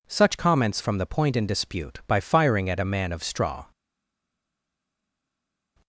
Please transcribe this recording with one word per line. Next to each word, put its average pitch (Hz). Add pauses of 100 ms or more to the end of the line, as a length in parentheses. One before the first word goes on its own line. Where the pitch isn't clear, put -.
Such -
comments 139
from 104
the 92
point 147
in 110
dispute -
by 101
firing 117
at 92
a 95
man 95
of 82
straw. - (2250)